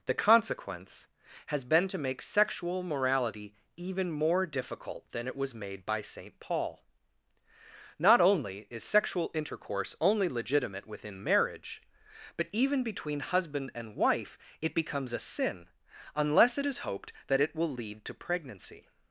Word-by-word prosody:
The - - +1
consequence 100 - +2 0.4
has 145 -3 -2
been 160 +9 +4
to - - -3
make 130 -3 -3
sexual 185 -4 +1
morality 130 - -1 0.2
even 185 0 -3
more 165 +5 +2
difficult 135 -6 -6
than 120 +1 -4
it 130 - -4
was 135 -2 -3
made 100 -4 -8
by 110 0 -1
Saint - - -6
Paul. - - -3 1.2
Not 215 +9 +8
only 140 - +3
is 115 -3 -7
sexual 180 - +2
intercourse 150 -10 -4
only 195 +2 +4
legitimate 120 - -1
within 105 -2 -10
marriage, - - +1 0.5
but - - -1
even 260 +4 +2
between 155 -10 -4
husband 145 -5 -1
and 115 -3 -8
wife - - +1 0.2
it 160 - -2
becomes 140 -6 -2
a - - -1
sin 85 -1 0 0.5
unless 150 - +5
it 280 - 0
is 280 -3 0
hoped 100 - -6
that 135 0 +3
it 150 +3 +1
will 165 +1 0
lead 110 -5 -8
to - - -6
pregnancy. 150 - -6
145 Hz, 150 wpm, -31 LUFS, 115-180 Hz, 1.2 s, Not